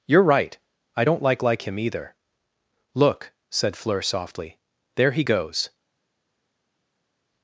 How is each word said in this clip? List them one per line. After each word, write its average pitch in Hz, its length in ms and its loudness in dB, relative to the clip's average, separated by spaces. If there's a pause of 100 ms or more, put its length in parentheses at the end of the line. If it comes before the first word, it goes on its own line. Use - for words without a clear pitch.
"You're 175 160 6
right. 139 340 2 (380)
I 120 100 2
don't 151 200 2
like 131 200 0
like 117 260 -2
him 101 120 -6
either!" 95 360 -6 (800)
"Look!" 131 400 0 (160)
said - 260 -4
Fleur 98 280 -4
softly. 87 560 -8 (360)
"There 127 180 2
he 151 100 -2
goes! 101 480 -2 (1700)